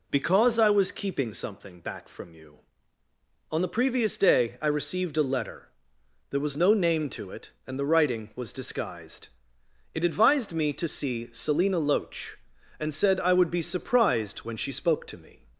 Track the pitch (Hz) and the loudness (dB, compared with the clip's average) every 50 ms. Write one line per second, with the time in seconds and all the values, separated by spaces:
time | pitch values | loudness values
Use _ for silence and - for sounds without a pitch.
0 | _ _ - 139 - - 180 202 233 247 214 226 226 208 208 202 190 - - - | _ _ -2 -2 2 4 4 4 4 4 4 4 4 4 4 4 2 0 -2 -4
1 | - 196 165 - 127 113 98 - - 113 98 - - 98 90 87 _ 110 98 92 | -4 -2 -2 -2 -2 -2 -2 -4 -6 -6 -8 -10 -14 -14 -14 -8 _ -8 -8 -8
2 | - - - - 101 87 82 80 78 76 71 64 _ _ _ _ _ _ _ _ | -14 -14 -12 -12 -12 -12 -14 -18 -18 -20 -20 -20 _ _ _ _ _ _ _ _
3 | _ _ _ _ _ _ _ _ _ _ 156 165 180 180 - 226 254 262 233 254 | _ _ _ _ _ _ _ _ _ _ -2 -2 -2 -2 0 0 0 0 0 0
4 | 233 208 - - 190 185 151 131 120 113 - - 151 151 147 147 - - - 185 | 0 0 2 4 4 4 6 4 2 0 -4 -4 -2 -2 0 0 -2 -2 -2 -2
5 | 185 165 131 156 147 131 135 123 107 98 82 71 - _ _ _ _ _ _ _ | -2 0 0 0 0 2 0 -2 -4 -6 -10 -14 -18 _ _ _ _ _ _ _
6 | _ _ _ _ _ _ - 139 143 147 131 147 170 196 220 208 180 170 165 156 | _ _ _ _ _ _ -4 -2 -2 -2 0 2 4 4 4 4 4 2 2 0
7 | 156 127 - - 104 92 98 113 - - _ _ _ - 131 135 143 143 160 165 | -2 -4 -6 -8 -8 -8 -8 -12 -12 -16 _ _ _ -8 -4 -4 0 2 4 4
8 | 156 135 120 110 107 101 - - 123 110 - 135 123 - - 135 113 95 87 85 | 4 2 0 -4 -6 -10 -8 -6 -6 -6 -4 -4 -4 -4 -4 -4 -4 -6 -8 -12
9 | 82 80 - - - - _ _ _ _ _ _ _ _ _ - _ - _ 156 | -12 -10 -12 -12 -12 -14 _ _ _ _ _ _ _ _ _ -20 _ -8 _ -2
10 | 165 175 143 160 214 262 294 285 220 - 165 165 156 147 139 - 170 156 - - | -2 -2 2 4 4 4 4 2 -2 -2 -2 0 0 0 0 -2 -2 0 0 0
11 | - 131 123 117 117 117 - - - - 147 156 190 196 190 170 151 143 143 113 | 0 0 -2 -4 -6 -6 -6 -4 0 0 2 2 2 2 2 0 2 2 2 0
12 | 85 - - - - - - - - - - - - - - - 156 156 147 - | 0 -4 -10 -10 -10 -10 -12 -16 -20 -20 -20 -20 -20 -20 -10 -6 -4 -2 0 2
13 | - 196 185 - - 180 185 180 180 151 170 175 160 - - 190 - - - 247 | 4 2 2 2 2 2 4 4 4 2 2 -2 0 0 -2 -4 -2 2 4 4
14 | 220 165 127 113 107 101 - - - 113 113 107 - 139 120 - - 170 160 - | 4 4 2 2 0 -2 -6 -6 -6 -6 -4 -4 -4 -4 -4 -2 0 0 0 0
15 | - - - 90 78 - - - - - _ | -2 -14 -14 -14 -16 -20 -20 -20 -20 -20 _